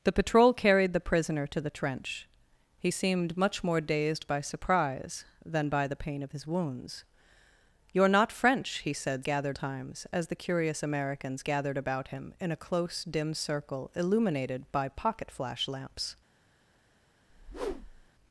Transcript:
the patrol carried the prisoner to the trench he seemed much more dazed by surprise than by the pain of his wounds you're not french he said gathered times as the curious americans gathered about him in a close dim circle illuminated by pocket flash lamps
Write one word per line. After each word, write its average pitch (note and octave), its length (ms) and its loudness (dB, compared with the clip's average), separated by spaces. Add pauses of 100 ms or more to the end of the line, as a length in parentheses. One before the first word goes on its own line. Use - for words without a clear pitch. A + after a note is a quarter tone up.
the G3 80 4
patrol A3+ 420 6
carried F#3+ 400 6
the F3 60 2
prisoner D#3+ 480 0
to D#3+ 140 -4
the D3 80 -4
trench - 580 -6 (520)
he F3+ 100 2
seemed F3 480 0
much F#3+ 260 2
more E3+ 160 2
dazed D3+ 460 0
by D3 160 -2
surprise D#3 840 0 (200)
than D3+ 240 0
by C#3+ 160 2
the C#3 100 -4
pain C#3+ 280 -6
of C#3 80 -10
his C#3+ 160 -10
wounds D#3 580 -4 (880)
you're F#3+ 140 6
not G3 240 6
french - 460 2
he - 160 -4
said C3+ 340 -4
gathered C#3+ 360 -2
times C3+ 580 -8
as F3 160 -2
the F3 80 -4
curious E3 480 0
americans C#3 600 -4
gathered C#3+ 360 -2
about C3+ 300 -2
him - 340 -10
in F3 100 -2
a D#3+ 60 -2
close - 460 -2
dim D#3 320 -2
circle C#3+ 600 -6
illuminated E3+ 760 2
by C3+ 180 -2
pocket - 400 -4
flash B2 380 -6
lamps - 480 -8 (2250)